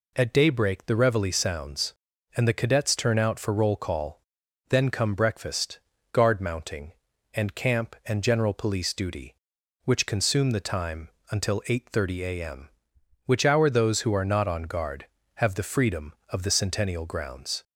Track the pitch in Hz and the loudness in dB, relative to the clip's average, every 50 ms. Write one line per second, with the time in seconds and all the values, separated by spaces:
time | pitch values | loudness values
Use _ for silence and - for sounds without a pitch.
0 | _ _ _ - 127 117 - 139 147 160 135 117 107 98 98 - _ - 117 107 | _ _ _ 0 0 2 4 4 4 4 4 2 0 0 0 -2 _ -2 2 4
1 | 123 131 113 113 101 95 90 - - 101 87 78 71 73 73 - - - - _ | 4 4 4 2 0 0 0 0 -2 -2 -2 -4 -8 -8 -6 -6 -6 -6 -6 _
2 | _ _ _ _ _ _ _ - 120 117 110 - - 117 131 143 - - - - | _ _ _ _ _ _ _ 2 2 2 2 2 2 2 2 2 2 0 -2 0
3 | - 120 110 110 110 113 104 - - - 104 104 110 104 104 - - - 87 78 | 2 2 2 4 2 0 -2 -2 -4 -2 2 2 2 2 2 -2 -2 -4 -2 -2
4 | 76 76 - _ _ _ _ _ _ _ _ _ _ _ - 131 131 131 - - | -4 -6 -10 _ _ _ _ _ _ _ _ _ _ _ 2 2 2 0 0 0
5 | 120 107 101 90 110 110 - - - 80 - - - - - - _ _ _ _ | 0 0 2 2 2 0 0 -2 -10 -6 -4 -4 -6 -6 -8 -20 _ _ _ _
6 | _ _ - 123 117 113 110 90 95 87 82 82 - - - 73 73 82 _ _ | _ _ 2 4 4 4 4 0 -2 -4 -6 -6 -8 -8 -10 -10 -12 -14 _ _
7 | _ _ _ _ _ _ - 110 107 101 - - - 131 120 117 117 - - - | _ _ _ _ _ _ -4 -2 -2 -2 -4 -2 0 0 0 0 -2 -4 -10 -16
8 | _ - 107 104 95 120 117 113 113 107 98 - - 107 101 92 87 - - - | _ -4 -2 0 2 2 2 4 2 0 0 0 -2 -2 -2 0 -2 -4 -4 -4
9 | 98 90 78 73 64 65 _ _ _ _ _ _ _ _ _ _ _ - 123 - | -4 -4 -6 -10 -14 -14 _ _ _ _ _ _ _ _ _ _ _ 0 0 0
10 | - - - 101 - - - 143 139 131 113 104 - - - 95 87 82 80 80 | 0 -2 -2 -2 0 0 2 2 2 2 0 -2 -2 -2 -4 -4 -4 -4 -6 -8
11 | 80 - _ _ _ - - 104 - - 101 104 - - 120 123 _ - - 117 | -12 -14 _ _ _ -6 -4 -2 -2 -2 -2 -2 -2 -2 -2 -2 _ -2 -2 0
12 | 98 87 92 90 90 90 90 87 82 78 69 65 71 - _ _ _ _ _ _ | 0 0 -2 -4 -4 -4 -4 -4 -6 -8 -10 -12 -16 -20 _ _ _ _ _ _
13 | _ _ _ _ _ - 127 - - 143 143 156 156 147 123 120 113 113 110 - | _ _ _ _ _ 0 0 4 4 4 4 4 4 4 4 4 4 4 2 0
14 | - 117 101 98 95 98 104 104 104 98 85 82 82 80 - 87 80 73 69 69 | 0 0 0 2 2 2 2 2 2 0 -2 -4 -6 -6 -6 -6 -4 -6 -8 -10
15 | - _ _ _ _ _ _ - 123 107 95 - 101 - - 143 131 110 87 78 | -14 _ _ _ _ _ _ 0 0 0 0 -2 -6 -2 0 2 2 2 0 -4
16 | 73 76 - _ _ _ - 98 92 104 - - 104 95 - - 104 95 87 82 | -10 -12 -18 _ _ _ -8 -4 -2 0 0 0 0 0 -2 -2 -2 -2 -2 -6
17 | 82 82 - 85 73 67 64 65 67 - - - _ _ _ | -6 -6 -6 -8 -8 -8 -12 -12 -10 -8 -10 -10 _ _ _